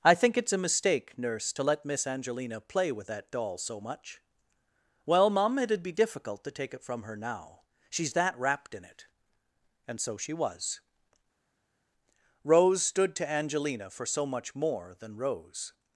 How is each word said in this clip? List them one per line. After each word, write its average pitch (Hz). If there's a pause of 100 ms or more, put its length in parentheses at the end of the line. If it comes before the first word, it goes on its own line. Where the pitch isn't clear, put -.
"I 170
think 233
it's 240
a 196
mistake, 180
nurse, 117
to 139
let 147
Miss 143
Angelina 123
play 185
with 104
that 104
doll 110
so 107
much." - (840)
"Well, 185
mum, 208
it'd 220
be 180
difficult 156
to 143
take 135
it 127
from 120
her 107
now. 104 (280)
She's 165
that 175
wrapped 135
in 90
it."... - (800)
And 117
so 110
she 151
was... 127 (1600)
Rose 175
stood 185
to 151
Angelina 147
for -
so -
much 131
more 104
than 110
Rose. 101 (220)